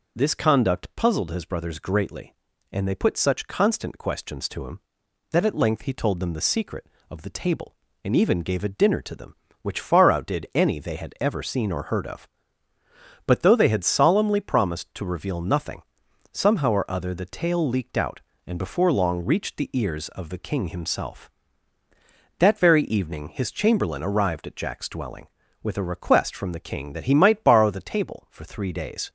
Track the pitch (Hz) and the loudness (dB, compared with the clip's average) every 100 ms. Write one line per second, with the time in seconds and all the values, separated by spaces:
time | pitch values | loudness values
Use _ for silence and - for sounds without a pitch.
0 | _ - 147 - 160 139 104 90 - - | _ -4 -2 0 4 4 4 0 -4 0
1 | 240 180 85 87 - 85 82 76 - 101 | 2 2 -2 -6 -4 -4 -4 -6 0 0
2 | 101 78 - _ _ _ _ 101 98 95 | 0 -8 -14 _ _ _ _ -4 -2 0
3 | 220 - - 131 - - 208 - 80 - | 0 2 0 0 -6 0 0 0 -8 -6
4 | - 76 - 69 - - 65 67 _ _ | -6 -6 -8 -10 -8 -8 -8 -10 _ _
5 | _ _ _ 165 202 156 117 110 - 127 | _ _ _ 0 0 2 0 0 -4 -2
6 | 107 90 87 80 - - - - _ _ | 0 0 -2 -2 -2 -2 -4 -10 _ _
7 | _ 82 98 - 180 170 - _ _ _ | _ -14 -12 -6 -4 -4 -6 _ _ _
8 | 98 127 208 87 82 92 101 98 214 85 | 0 2 2 0 0 -2 -4 2 2 2
9 | - 85 - _ _ _ 101 - - 175 | -4 -12 -14 _ _ _ -6 -6 2 6
10 | 170 78 - 90 - 143 175 78 85 78 | 8 6 0 -6 -2 0 0 0 -6 -8
11 | 80 - 139 82 - 131 107 76 - 107 | -8 -4 -4 -4 -4 -2 -2 -2 -2 -4
12 | 80 - - _ _ _ _ _ _ _ | -4 -12 -16 _ _ _ _ _ _ _
13 | - - - 127 180 226 147 107 - - | -20 -12 0 4 6 6 4 2 -2 4
14 | 143 196 214 208 - 120 98 85 - - | 4 4 2 -2 2 2 2 -2 -8 -8
15 | 92 87 98 87 87 143 - - _ _ | -6 -4 -4 -4 -2 -2 -2 -14 _ _
16 | _ _ _ - 202 214 139 101 - 92 | _ _ _ 0 2 2 2 2 0 -4
17 | 90 90 90 - 170 175 151 127 - 113 | -4 -6 -8 -6 -2 0 0 0 -2 -2
18 | 71 - _ _ - 87 92 - 180 117 | -2 -6 _ _ -8 -6 -4 0 2 4
19 | 90 87 87 196 - - - 127 101 78 | 2 0 0 -2 -2 -6 -4 0 0 -2
20 | - - 82 90 - 147 90 90 82 - | -6 -10 -8 -10 -4 -4 -2 -4 -6 -6
21 | 67 - - _ _ _ _ _ _ _ | -6 -10 -20 _ _ _ _ _ _ _
22 | _ _ _ _ 190 214 175 156 - 107 | _ _ _ _ 4 6 4 6 4 -2
23 | 80 78 73 - 123 - 214 220 95 71 | -2 -6 -8 -6 -6 0 2 2 0 -2
24 | 85 104 98 80 - - 76 - - 82 | -2 0 0 -2 -8 -8 -8 -8 -10 -8
25 | 67 52 - _ _ _ 107 101 87 90 | -8 -10 -16 _ _ _ -4 -2 -4 -6
26 | - - - - 92 85 - 85 71 78 | 2 2 2 -6 -6 -6 -8 -8 -6 -6
27 | 78 143 196 214 139 117 107 92 - - | 2 4 4 4 4 6 4 0 -6 -6
28 | - - _ - - - 95 85 73 - | -6 -10 _ -18 -14 -6 -4 -4 -8 -8
29 | - | -10